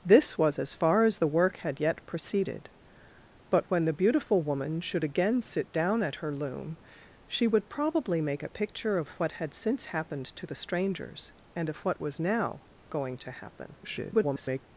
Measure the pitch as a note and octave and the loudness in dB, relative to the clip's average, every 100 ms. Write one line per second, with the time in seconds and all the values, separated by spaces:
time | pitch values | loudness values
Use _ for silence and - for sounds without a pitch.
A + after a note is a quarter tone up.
0 | F3 A#3 - - D#3 C#3+ C#3+ - E3 G3+ | 10 8 8 2 2 2 -6 2 4 6
1 | A3+ - D#3 D#3+ F#3 - E3+ C#3 D3+ - | 4 2 2 4 2 0 -6 0 0 0
2 | - E3+ - G3 F#3+ A2+ - - - - | -6 -8 -2 -2 -2 -6 -12 -20 -20 -20
3 | - - - - - F3+ - F3+ D#3+ D3+ | -20 -20 -20 -20 2 2 4 0 2 2
4 | F#3+ C#4 - G3 D3 C#3 C#3 D#3+ - E3 | 2 2 2 2 2 -2 -2 -4 -4 -2
5 | D3+ C#3+ F#3+ B3 - E3 C3+ D#3+ F3 A3+ | 0 0 2 0 0 -4 -2 -2 0 0
6 | E3 - D#3 C#3 C#3+ C3+ C#3+ D#3+ - - | -2 -4 -6 -4 -4 -6 -8 -12 -16 -20
7 | - - - - A#3 G#3+ - - D4+ D#4 | -20 -20 -10 0 2 2 0 -2 0 0
8 | A#3+ E3 D3+ C#3+ - - G#3 - A3 F#3+ | 0 0 0 -2 -6 -6 -6 -4 -2 -2
9 | C#3+ - D#3+ - D#3 - G#3+ C4 - E3 | -2 -2 -4 -2 -8 -4 -2 -2 -2 -6
10 | D#3+ C#3+ B2+ - E3 C#3 - F3+ G3 F#3 | -4 -8 -8 -10 -10 -10 -4 0 0 -2
11 | A#1+ - - - - - D#3+ D3+ F#3+ - | -8 -10 -14 -16 -12 -6 -4 -2 -2 -2
12 | D3+ C#3+ E3 A3+ C#3+ - - - - D3+ | -4 -2 0 0 -2 -4 -16 -20 -8 -4
13 | C3 B2+ - B2 A2 - - - - - | -4 -6 -10 -12 -14 -14 -16 -14 -12 -8
14 | G2+ A3+ D3+ C#3 - C3 - | 0 0 0 -2 -4 -4 -6